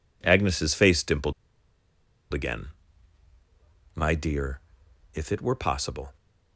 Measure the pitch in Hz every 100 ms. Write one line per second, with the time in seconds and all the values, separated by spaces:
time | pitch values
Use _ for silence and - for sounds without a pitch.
0 | _ _ 80 95 101 85 78 - 101 85
1 | - 71 71 - _ _ _ _ _ _
2 | _ _ _ 69 67 55 64 - _ _
3 | - _ _ - _ _ _ _ - -
4 | 78 82 82 73 67 67 _ - - -
5 | - - 78 101 120 131 - 67 - 65
6 | 67 - _ _ _